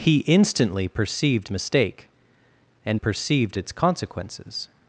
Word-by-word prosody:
He 155 -4 +4
instantly 130 - +3
perceived 110 +3 -1
mistake 95 -3 -1 0.8
and 110 0 -1
perceived 110 +1 0
its 95 - -6
consequences. 175 +1 -3
110 Hz, 100 wpm, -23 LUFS, 100-150 Hz, 0.8 s, He